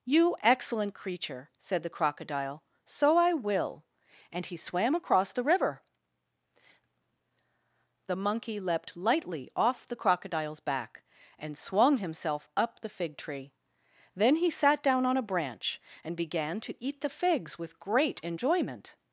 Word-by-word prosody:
"You 330 +7 +5
excellent 225 -3 +3
creature!" 155 -7 -7
said 180 -4 -2
the 170 - -4
Crocodile, 145 -2 -2 0.2
"so 295 +3 +4
I 345 0 +6
will!" 205 - -1 0.5
And 175 +1 -5
he 175 - -8
swam 200 - 0
across 195 - +2
the 245 - -2
river. 335 +8 +2 2.2
The 185 - -1
Monkey 210 +3 -2
leapt 170 -3 -3
lightly 180 - 0
off 245 +2 +1
the 240 - -7
Crocodile's 160 -5 0
back, 135 -6 -4 0.3
and 150 -1 -9
swung 230 - +4
himself 160 -6 -4
up 230 0 0
the 220 - -8
fig 170 -7 -6
tree. 140 -2 -9 0.6
Then 235 +10 +5
he 350 +1 +3
sat 295 -2 +4
down 260 -2 +3
on 255 +1 +3
a 255 -4 -1
branch, 165 - -2 0.2
and 165 +2 -6
began 170 +2 -3
to - - -8
eat 275 +3 -6
the 290 - -1
figs 345 - -1
with 165 0 -9
great 255 +9 +1
enjoyment. 205 - -1
195 Hz, 145 wpm, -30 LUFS, 160-255 Hz, 2.2 s, I